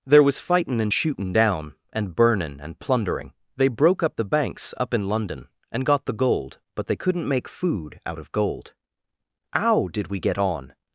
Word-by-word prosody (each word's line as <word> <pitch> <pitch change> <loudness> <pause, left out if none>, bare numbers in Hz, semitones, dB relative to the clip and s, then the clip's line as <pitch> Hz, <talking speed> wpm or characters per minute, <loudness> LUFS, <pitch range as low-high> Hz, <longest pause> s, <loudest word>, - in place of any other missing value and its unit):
There 150 +2 +9
was 140 -1 +3
fightin' 175 -10 +1
and 105 -2 +1
shootin' 100 -12 0
down, 90 -9 +2 0.2
and 100 -6 -4
burnin' 90 -12 +3
and 80 +3 -12
plundering. 120 -7 -1 0.2
They 135 +1 +4
broke 160 - +3
up 160 - +1
the 115 - -1
banks 150 +7 +1
up 125 -1 -3
in 100 -4 0
London 105 - -3 0.2
and 125 +3 -2
got 145 -2 +3
the 135 - -2
gold, 120 - 0 0.2
but - - -5
they - - +1
couldn't 180 -3 -2
make 130 -3 0
food 105 - -4
out - - -5
of - - -13
gold. - - -2 0.8
'Ow 95 - +3
did 105 +3 -4
we 100 -1 -4
get - - 0
on? 90 -9 -2
115 Hz, 190 wpm, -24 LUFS, 95-140 Hz, 0.8 s, There